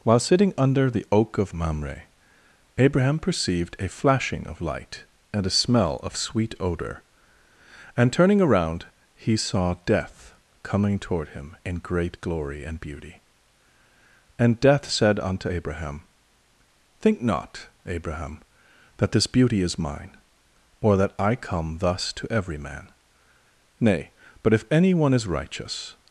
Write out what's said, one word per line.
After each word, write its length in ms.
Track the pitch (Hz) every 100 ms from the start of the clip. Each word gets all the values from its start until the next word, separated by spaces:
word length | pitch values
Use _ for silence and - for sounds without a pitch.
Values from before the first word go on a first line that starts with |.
While 160 | 120 117
sitting 360 | - 180 202 -
under 320 | 135 135 135
the 160 | 110 -
oak 260 | 104 113 -
of 160 | 95
Mamre, 520 | 85 80 76 71 69 - _ _ _ _ _ _ -
Abraham 400 | 139 147 131 156
perceived 560 | - 170 - 87 87 -
a 100 | 95
flashing 600 | - 139 135 - 80 -
of 140 | -
light 440 | 80 64 - - - _ _
and 140 | 104
a 120 | 92 -
smell 400 | - 120 87 64
of 180 | 92
sweet 400 | - - 110 110 -
odor, 440 | 92 82 - - _ _ _ _ _ _ - - -
and 160 | - 123
turning 300 | - 185 208
around 460 | 175 98 82 85 - _ _
he 240 | _ - 110
saw 380 | - 101 90 87
Death 480 | - 104 - - - _ _ _
coming 340 | - 101 101 101
toward 320 | - 87 73
him 260 | 73 71 92
in 120 | -
great 440 | 87 - 87 87 -
glory 440 | - 82 71 73
and 160 | 73 80
beauty. 420 | 76 71 73 - _ _ _ _ _ _ _ _ _ _ _ -
And 200 | 120 113
Death 300 | 135 139 -
said 300 | - 107 101
unto 300 | 95 95 87
Abraham: 580 | 87 76 76 78 71 - _ _ _ _ _ _ _ _ _
"Think 200 | 220 214
not, 500 | 120 78 50 - - _
Abraham, 580 | - 85 82 78 73 78 _ _ _ _ _ -
that 160 | 104
this 120 | 110
beauty 380 | - 127 127 107
is 160 | 87 -
mine, 360 | 78 73 85 - _ _ _ _ _ _
or 180 | 113 98
that 180 | 98 -
I 180 | 101 120
come 420 | - 87 80 80
thus 340 | 90 87 -
to 180 | - -
every 280 | 113 87 73
man. 340 | 71 - 95 _ _ _ _ _ _ _ _ _
Nay, 320 | 117 85 - _ - -
but 100 | 110
if 180 | 110 -
any 220 | 156 190
one 220 | 180 147
is 120 | 127 104
righteous 680 | 73 69 - 58 - - - _